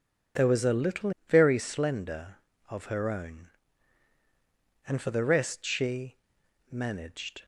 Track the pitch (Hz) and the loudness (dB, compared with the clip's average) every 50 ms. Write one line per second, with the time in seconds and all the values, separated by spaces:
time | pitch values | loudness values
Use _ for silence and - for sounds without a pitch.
0 | _ _ _ _ _ _ _ - 135 123 123 117 117 123 113 117 139 185 - - | _ _ _ _ _ _ _ 2 4 4 4 4 4 2 2 2 0 -2 -2 -2
1 | - 202 185 _ _ - - 165 160 147 131 113 - - - - 147 151 139 107 | -4 -4 -4 _ _ 6 8 8 8 8 6 2 -2 -6 -4 -2 -2 -2 -2 -4
2 | 90 85 80 78 82 95 92 _ _ _ _ _ _ - 113 101 - - 110 104 | -6 -6 -8 -8 -10 -14 -18 _ _ _ _ _ _ -12 -12 -10 -8 -4 -4 -2
3 | 104 110 107 95 85 82 82 80 82 85 _ _ _ _ _ _ _ _ _ _ | -2 -2 -4 -4 -8 -10 -14 -16 -20 -20 _ _ _ _ _ _ _ _ _ _
4 | _ _ _ _ _ _ _ _ _ _ _ _ _ _ _ _ _ - 139 127 | _ _ _ _ _ _ _ _ _ _ _ _ _ _ _ _ _ -4 -4 -4
5 | - 127 113 117 117 131 165 156 123 - - - - - - - 131 123 123 127 | -2 -2 -2 -2 2 2 2 2 0 -4 -10 -10 -6 -6 -2 -2 -2 -2 -2 -6
6 | 127 131 _ _ _ _ _ _ _ _ _ _ _ _ 127 123 123 120 107 90 | -10 -12 _ _ _ _ _ _ _ _ _ _ _ _ -8 -6 -6 -4 -6 -8
7 | 80 82 _ - - - - - - | -10 -12 _ -12 -12 -12 -14 -14 -20